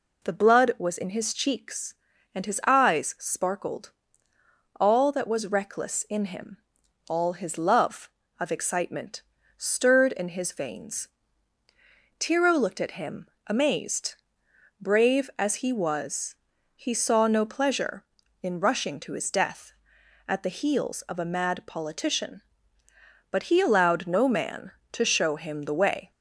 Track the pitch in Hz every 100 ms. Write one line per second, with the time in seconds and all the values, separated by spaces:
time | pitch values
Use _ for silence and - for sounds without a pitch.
0 | _ _ - 170 214 233 247 - 175 175
1 | 185 214 220 - 285 233 - - - _
2 | _ _ _ 190 202 202 - 269 240 156
3 | - - - - 185 196 - - - _
4 | _ _ _ _ _ _ _ - 196 233
5 | 285 277 - 226 202 196 196 - 175 -
6 | - 208 202 180 - 190 _ _ _ _
7 | _ 165 175 175 160 - 165 226 185 -
8 | - _ _ _ 175 160 - 180 175 147
9 | - - _ _ _ _ - - 254 262
10 | 262 - 175 175 180 - 131 87 - -
11 | - _ _ _ _ _ _ _ _ _
12 | _ _ - 339 349 330 196 - 175 -
13 | 143 - - _ - 214 294 165 - -
14 | - - _ _ _ _ _ _ 196 208
15 | 240 269 269 - 202 - 254 240 165 151
16 | 143 - - - _ _ _ _ - 226
17 | - 226 220 220 220 - 277 - - 196
18 | _ _ _ _ 180 175 202 262 - 147
19 | - 139 - 196 180 - - _ _ _
20 | _ _ - 190 185 - 294 269 - -
21 | - 175 170 180 180 180 - 165 156 -
22 | 311 - - 190 _ _ _ _ _ _
23 | - _ _ 190 - 339 381 202 175 170
24 | 175 180 262 196 - - - _ _ -
25 | 233 - 165 151 160 151 147 151 196 -
26 | - _